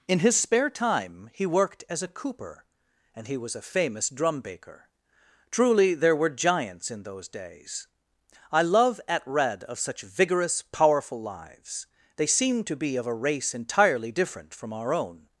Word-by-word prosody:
In 185 -1 +3
his 230 +5 +5
spare 240 +4 +4
time 105 - -3
he 195 - -3
worked 190 +2 +1
as 170 +1 -4
a - - -5
cooper, 250 +8 -11 0.5
and 110 0 -14
he 140 - -4
was 120 -2 -7
a - - -10
famous 110 - -1
drum 150 +1 -1
baker. - - -16 0.6
Truly 220 -5 +5
there 165 -1 +4
were 160 +2 +1
giants 135 - -1
in 110 -4 -11
those 95 -3 -12
days. - - -11 0.6
I 155 +1 +5
love 220 +7 +4
at 170 -2 -1
read 140 +3 -1
of - - -10
such - - -4
vigorous, 175 - +1
powerful 145 -6 +2
lives; 110 - -11 0.3
they 155 - +1
seem 245 - +3
to 160 - -4
be 145 -2 -3
of 125 -1 -4
a 120 - -2
race 135 +3 -1
entirely 120 - +2
different 165 - -4
from 115 -2 -11
our 110 +2 -3
own. 85 -3 -5
155 Hz, 170 wpm, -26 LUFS, 115-185 Hz, 0.6 s, his